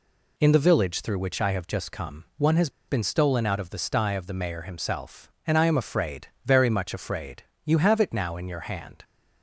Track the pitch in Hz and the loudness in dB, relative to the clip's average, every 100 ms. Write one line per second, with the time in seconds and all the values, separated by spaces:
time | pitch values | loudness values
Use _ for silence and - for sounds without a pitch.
0 | _ _ _ _ 151 151 156 160 95 - | _ _ _ _ 4 6 6 4 2 -2
1 | - 98 95 - 104 95 85 101 - - | -4 -2 -2 -2 -2 -2 -2 -6 -6 -8
2 | 82 76 - - 143 165 160 _ _ 127 | -8 -8 -18 -2 2 2 0 _ _ -4
3 | 104 - 147 127 110 101 90 92 - 127 | -2 2 2 2 0 -2 -4 -8 -2 -2
4 | 107 98 90 92 87 85 85 90 - 82 | 0 -2 -4 -4 -4 -6 -10 -8 -6 -6
5 | 64 - - _ - 160 165 151 - 110 | -8 -18 -20 _ 0 2 4 2 0 -4
6 | 82 98 - _ - 135 123 107 90 - | -4 -8 -16 _ 2 4 4 2 -2 -10
7 | - 90 69 - _ _ - 156 180 214 | -6 -8 -8 -16 _ _ 0 2 4 2
8 | 214 107 87 85 90 85 - 90 67 - | 2 0 -4 -4 -6 -8 -8 -8 -10 -18
9 | - _ _ _ | -20 _ _ _